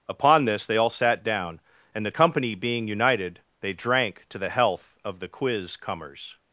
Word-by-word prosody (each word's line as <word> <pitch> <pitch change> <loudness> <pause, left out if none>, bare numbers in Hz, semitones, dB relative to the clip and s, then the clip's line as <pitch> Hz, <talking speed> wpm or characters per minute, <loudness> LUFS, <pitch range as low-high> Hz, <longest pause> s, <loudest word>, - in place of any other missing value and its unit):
Upon 145 0 +5
this 105 -2 -1
they 110 - 0
all 115 +1 +4
sat 120 0 +1
down, 90 -7 -3 0.3
and 110 -1 -5
the 105 - -2
company 150 -4 +2
being 120 +2 -3
united, 100 -4 +1 0.2
they 100 - -4
drank 120 +2 0
to - - -11
the - - -4
health - - 0
of 100 -3 -9
the 90 - -9
quiz 105 - -4
comers. - - -11
110 Hz, 185 wpm, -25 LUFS, 100-120 Hz, 0.3 s, Upon